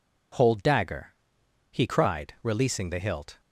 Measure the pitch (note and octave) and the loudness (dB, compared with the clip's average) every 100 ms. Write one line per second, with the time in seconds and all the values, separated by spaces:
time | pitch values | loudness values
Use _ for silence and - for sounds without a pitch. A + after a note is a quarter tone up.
0 | _ _ _ - A#2+ A2 D3 C3+ F2+ C#2+ | _ _ _ 2 4 4 2 0 -2 -8
1 | - _ _ _ _ _ _ - C3+ - | -14 _ _ _ _ _ _ -2 0 2
2 | D3+ D#2+ D2+ - A#2 G#2+ C3 - A2+ F2 | 0 0 -10 -8 -4 -2 -2 -2 -4 -4
3 | G#2 D#2 C#2+ - _ | -4 -6 -8 -20 _